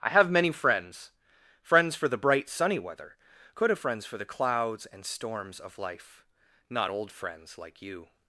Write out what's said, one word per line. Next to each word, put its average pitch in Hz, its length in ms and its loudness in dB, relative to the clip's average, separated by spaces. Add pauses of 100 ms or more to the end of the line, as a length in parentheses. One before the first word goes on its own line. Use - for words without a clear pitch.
I - 60 0
have 185 220 6
many 175 200 4
friends 98 600 0 (500)
friends 165 340 4
for - 120 0
the 123 100 2
bright 139 320 4
sunny 175 300 0
weather; 87 380 -12 (380)
could 226 140 2
have 214 100 0
friends 113 260 -2
for - 120 -10
the 101 80 -6
clouds 117 600 -2
and 98 200 -18
storms 101 540 -8
of 92 180 -14
life; - 480 -10 (440)
not 113 220 -2
old 101 200 -4
friends 80 480 -12
like 82 240 -14
you 95 280 -12 (180)